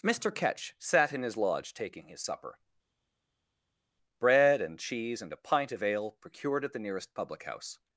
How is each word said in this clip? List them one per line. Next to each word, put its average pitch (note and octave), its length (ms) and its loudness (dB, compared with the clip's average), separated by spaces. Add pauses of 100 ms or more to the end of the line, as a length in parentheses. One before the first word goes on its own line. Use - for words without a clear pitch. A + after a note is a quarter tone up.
Mister - 280 0
Ketch - 480 -2
sat D3+ 340 4
in C3 100 -4
his A2+ 140 -4
lodge, F2 360 0
taking F2+ 340 -10
his F2 140 -14
supper: - 420 -10 (1600)
bread C3+ 420 6
and D#2+ 160 -4
cheese, A#2 420 -4
and E2+ 140 -10
a - 40 -10
pint C#3 340 0
of G#2 100 -6
ale G#2 300 0
procured C#3 520 -4
at C#3 100 -6
the A2 120 -8
nearest F#2+ 300 -6
public F2+ 300 -8
house. - 340 -12 (160)